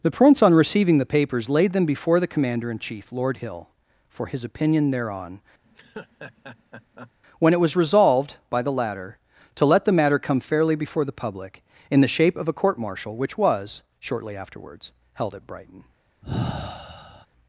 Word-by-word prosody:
The 165 Hz, -, +1 dB
Prince 275 Hz, +1 st, +6 dB
on 195 Hz, -6 st, +7 dB
receiving 170 Hz, +2 st, +4 dB
the 135 Hz, -, +1 dB
papers, 135 Hz, -4 st, -1 dB
laid 165 Hz, +7 st, +2 dB
them 190 Hz, -2 st, +1 dB
before 165 Hz, +3 st, +1 dB
the 180 Hz, -, -2 dB
Commander 120 Hz, -6 st, -3 dB
in 110 Hz, -, -8 dB
Chief, 105 Hz, -1 st, -11 dB
Lord 125 Hz, 0 st, -4 dB
Hill, 85 Hz, -9 st, -13 dB, 0.4 s
for -, -, -9 dB
his 135 Hz, -3 st, -9 dB
opinion 155 Hz, +3 st, 0 dB
thereon, 100 Hz, -7 st, -7 dB, 2.0 s
when 165 Hz, 0 st, +5 dB
it 175 Hz, -, +1 dB
was 165 Hz, -1 st, +1 dB
resolved, 160 Hz, -6 st, +3 dB
by 120 Hz, 0 st, -2 dB
the 140 Hz, -, -3 dB
latter, 105 Hz, -7 st, -6 dB, 0.4 s
to 145 Hz, -, +2 dB
let 165 Hz, +6 st, +4 dB
the 210 Hz, -, +2 dB
matter 145 Hz, -4 st, +3 dB
come 135 Hz, -2 st, -2 dB
fairly 155 Hz, +3 st, 0 dB
before 155 Hz, 0 st, -4 dB
the 140 Hz, -, -9 dB
public, 95 Hz, -5 st, -11 dB, 0.3 s
in 140 Hz, -1 st, +5 dB
the 135 Hz, -, +5 dB
shape 160 Hz, +8 st, +2 dB
of -, -, -6 dB
a 160 Hz, -, -2 dB
court 195 Hz, +5 st, -1 dB
martial, 105 Hz, 0 st, -9 dB
which 135 Hz, -, -6 dB
was, 110 Hz, -, -1 dB, 0.2 s
shortly 110 Hz, -, -8 dB
afterwards, 95 Hz, -8 st, -15 dB, 0.2 s
held -, -, -7 dB
at -, -, -18 dB
Brighton. -, -, -18 dB
140 Hz, 170 wpm, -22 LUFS, 115-160 Hz, 2.0 s, on